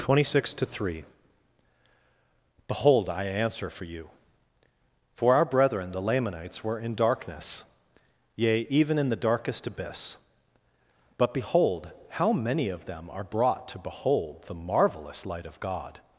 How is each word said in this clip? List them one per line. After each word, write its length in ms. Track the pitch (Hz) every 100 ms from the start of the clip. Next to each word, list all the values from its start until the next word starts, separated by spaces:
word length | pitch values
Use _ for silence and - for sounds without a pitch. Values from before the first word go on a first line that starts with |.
Twenty 360 | - 139 143 143
six 180 | -
to 100 | -
three 380 | 127 - 101 80 - _ _ _ _ _ _ _ _ _ _ _ _ _ _ _ -
Behold, 400 | - 143 127 92
I 180 | 87
answer 440 | 98 98 113 - 87
for 140 | -
you; 260 | 87 82 78 _ _ _ _ _ _ _ _ _ _
for 220 | - 120
our 100 | 131
brethren, 460 | 165 131 135 107 90
the 100 | 92
Lamanites, 640 | 101 127 117 85 87 -
were 160 | 110 110
in 160 | 117
darkness, 720 | 113 113 131 - 85 - - - _ _ _ _ _ _
yea, 300 | - 113 113 113
even 300 | 139 151 151
in 120 | 139
the 160 | 110
darkest 420 | 113 117 - 110 -
abyss, 500 | 98 85 - - - _ _ _ _ _ _ _ _ _ -
but 160 | 123
behold, 560 | 139 110 175 139 87 82 - -
how 240 | - 185
many 340 | 190 113 151 113
of 180 | 87
them 260 | - 82 85
are 120 | 98
brought 440 | 101 107 123 - -
to 120 | 98
behold 680 | 87 - 127 135 78 73 -
the 80 |
marvelous 720 | 87 85 110 185 78 73 - 98
light 180 | 85
of 160 | 80 -
God! 400 | 98 90 65 - _